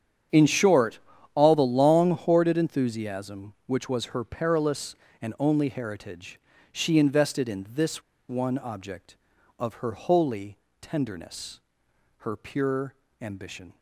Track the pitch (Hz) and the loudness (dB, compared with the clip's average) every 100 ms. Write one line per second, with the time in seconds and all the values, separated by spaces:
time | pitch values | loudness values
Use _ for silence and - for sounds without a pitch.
0 | _ _ _ 156 147 - 202 156 113 - | _ _ _ 4 6 4 4 4 2 -6
1 | _ _ _ - 151 156 131 123 143 160 | _ _ _ 4 4 6 2 4 6 6
2 | 175 160 - 170 170 165 165 143 123 113 | 4 0 2 2 4 0 -2 -2 -2 -4
3 | 107 98 101 101 98 _ - 127 - 123 | -8 -8 -10 -14 -16 _ -6 -6 -2 -6
4 | - 131 113 - 165 165 151 147 - - | -4 -8 -10 -6 -2 0 0 -4 -10 -16
5 | _ _ 113 107 143 151 143 127 113 104 | _ _ -12 -2 0 0 -2 -4 -10 -10
6 | 101 87 - - _ _ _ - - 156 | -14 -16 -18 -20 _ _ _ -8 2 4
7 | 147 143 143 - 120 98 98 127 160 - | 4 4 0 -2 -4 -6 -8 -4 -4 -6
8 | _ _ - 123 127 127 123 104 95 90 | _ _ -8 -6 -4 -4 -6 -12 -12 -14
9 | _ _ _ _ _ _ 117 - 120 104 | _ _ _ _ _ _ -10 -6 -10 -8
10 | - 175 156 107 101 101 _ _ - 160 | 2 2 2 -4 -12 -18 _ _ -8 -4
11 | 120 87 85 - - - _ _ _ _ | -4 -8 -14 -16 -16 -18 _ _ _ _
12 | _ _ 117 107 - 143 135 135 135 _ | _ _ -8 -8 -8 -4 -2 -2 -6 _
13 | _ _ 110 98 95 - 90 _ | _ _ -12 -12 -14 -16 -18 _